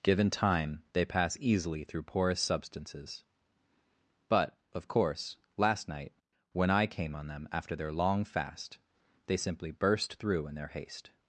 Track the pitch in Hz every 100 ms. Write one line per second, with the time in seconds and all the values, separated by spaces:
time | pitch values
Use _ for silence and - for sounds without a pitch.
0 | - 95 104 - 104 85 76 76 _ 90
1 | 85 90 85 - 131 101 82 78 73 82
2 | - 98 92 90 - 82 - 82 76 73
3 | 73 - _ _ _ _ _ _ _ _
4 | _ _ _ 107 78 _ _ - - 117
5 | 87 73 - - _ - 104 107 - 73
6 | 71 _ _ _ _ 90 92 98 107 -
7 | 80 73 73 76 76 82 - 80 78 78
8 | 90 101 104 95 71 85 - - _ _
9 | _ _ - 92 98 82 80 78 95 107
10 | - - 107 87 73 73 73 - - -
11 | - _